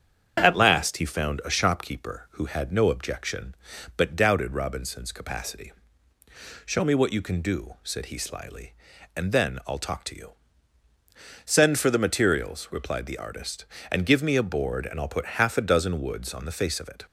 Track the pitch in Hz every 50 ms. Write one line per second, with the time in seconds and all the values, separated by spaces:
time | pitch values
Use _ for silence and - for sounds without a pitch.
0 | _ _ _ _ _ _ _ - - - - 87 113 110 85 78 80 - - -
1 | 85 80 - 82 76 73 73 69 - - - - - 92 87 - - - 65 -
2 | - - - - - _ - - 80 73 - 80 71 65 87 110 110 87 69 64
3 | - - 67 - - - - - 52 64 - _ _ - - - - - - -
4 | 87 69 76 85 107 107 101 78 64 62 67 69 67 67 65 65 62 - - 62
5 | 60 - - - - - 65 55 - - - - - - - _ _ _ _ _
6 | _ _ _ _ _ _ - - - - - - - - - - 147 147 143 131
7 | 131 - 104 107 98 - 92 87 82 101 98 60 57 62 - _ _ - - -
8 | - - - 64 - - - - - - - - 60 - _ _ _ - - -
9 | - _ _ - 87 95 113 127 101 67 64 65 - - 69 71 - - 76 -
10 | - - - - 55 57 - _ _ _ _ _ _ _ _ _ _ _ _ _
11 | _ _ _ - - - - - - - - - 151 156 151 135 - 135 120 117
12 | 107 92 - - 113 95 82 67 55 50 - - - - - - - - - 62
13 | 64 - 64 - - 55 - - - - - - - _ - - - - - 92
14 | 90 87 143 135 151 156 139 131 113 90 - 71 69 64 62 65 64 - - -
15 | 73 71 - - - - - - 113 113 - - 113 87 87 85 85 92 87 76
16 | 67 65 55 57 62 - - 62 67 80 80 - 101 80 - - - - - -
17 | - _